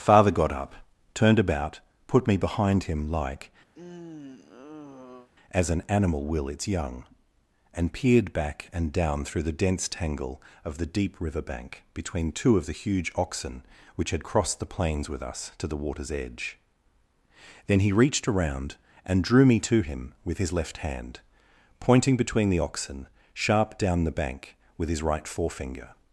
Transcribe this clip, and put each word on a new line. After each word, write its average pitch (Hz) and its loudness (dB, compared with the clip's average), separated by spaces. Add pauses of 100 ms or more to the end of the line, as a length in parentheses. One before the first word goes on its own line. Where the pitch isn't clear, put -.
Father 104 8
got 82 2
up, 67 -8 (400)
turned 110 6
about, 80 0 (280)
put - 2
me 104 4
behind 98 0
him 76 -4
like, 69 -6 (2000)
as 87 0
an 82 -2
animal 90 2
will 73 -2
its 76 -8
young, 67 -4 (720)
and 87 -2
peered 120 4
back 76 -6
and 85 -2
down 73 0
through - -4
the 78 -4
dense 92 0
tangle 67 -6 (240)
of 76 -8
the 82 -2
deep 98 -4
river 80 -4
bank 64 -12 (100)
between - -4
two 117 4
of 78 0
the - -8
huge 95 -2
oxen 65 -6 (300)
which - -2
had 80 -4
crossed - 0
the - -8
plains 78 -2
with 69 -8
us 62 -10
to - -6
the 73 -6
water's 71 -6
edge; 64 -8 (1040)
then 101 4
he 101 2
reached 127 2
around 76 -2 (280)
and 92 2
drew 123 8
me 120 8
to 113 2
him 65 -8 (100)
with 85 -4
his 87 -2
left 85 -2
hand, 62 -8 (580)
pointing 127 4
between 113 0
the 90 2
oxen 69 -8 (240)
sharp 107 0
down 90 2
the 80 0
bank 69 -6 (220)
with 82 -2
his 78 -2
right 78 -2
forefinger. 65 -8 (180)